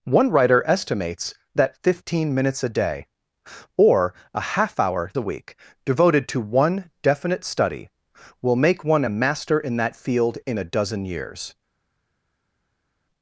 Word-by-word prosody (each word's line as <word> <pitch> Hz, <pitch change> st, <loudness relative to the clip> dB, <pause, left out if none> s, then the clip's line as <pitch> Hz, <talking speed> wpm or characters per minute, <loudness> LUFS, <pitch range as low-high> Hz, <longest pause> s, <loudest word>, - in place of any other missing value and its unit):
One 260 Hz, +2 st, +4 dB
writer 125 Hz, -1 st, +5 dB
estimates 105 Hz, -, -2 dB, 0.2 s
that' 130 Hz, -, +1 dB
fifteen 170 Hz, -4 st, 0 dB
minutes 135 Hz, 0 st, -1 dB
a 125 Hz, -, 0 dB
day 115 Hz, -, -3 dB, 0.7 s
or 90 Hz, 0 st, +5 dB, 0.2 s
a -, -, -3 dB
half -, -, -1 dB
hour -, -, -1 dB
a -, -, -1 dB
week -, -, -9 dB, 0.3 s
devoted 150 Hz, 0 st, +4 dB
to 130 Hz, -, -2 dB
one 155 Hz, -, +1 dB
definite 145 Hz, +6 st, 0 dB
study -, -, -2 dB, 0.5 s
will 125 Hz, -1 st, +2 dB
make 165 Hz, +5 st, +2 dB
one 155 Hz, -3 st, +3 dB
a 120 Hz, -, -1 dB
master 145 Hz, +8 st, 0 dB
in 130 Hz, -6 st, -4 dB
that 115 Hz, 0 st, -1 dB
field 120 Hz, -3 st, -1 dB
in 125 Hz, -5 st, -3 dB
a 95 Hz, -4 st, -5 dB
dozen 105 Hz, +1 st, -3 dB
years. 90 Hz, -2 st, -9 dB
135 Hz, 140 wpm, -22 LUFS, 115-155 Hz, 0.7 s, writer